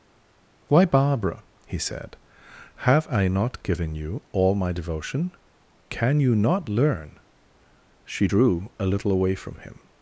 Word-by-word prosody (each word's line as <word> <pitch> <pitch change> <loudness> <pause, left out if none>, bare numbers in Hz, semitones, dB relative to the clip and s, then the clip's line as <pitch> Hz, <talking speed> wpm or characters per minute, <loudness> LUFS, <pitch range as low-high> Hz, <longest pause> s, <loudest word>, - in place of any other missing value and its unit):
"Why, 160 +6 +7
Barbara," 135 - +1 0.2
he - - -6
said, - - -6 0.7
"have 150 +5 +5
I 100 -7 +2
not 100 +7 -1
given 85 -4 -3
you 75 0 -7
all 95 +1 +3
my 95 -3 -1
devotion? 90 - -4 0.6
Can 130 +6 +1
you 125 -5 +3
not 165 - +1
learn" 105 - -1 0.8
She 100 - -1
drew 100 -1 +2
a 95 - -1
little 100 +2 0
away 95 0 +2
from - - -12
him. - - -19
100 Hz, 140 wpm, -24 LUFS, 95-135 Hz, 0.8 s, Why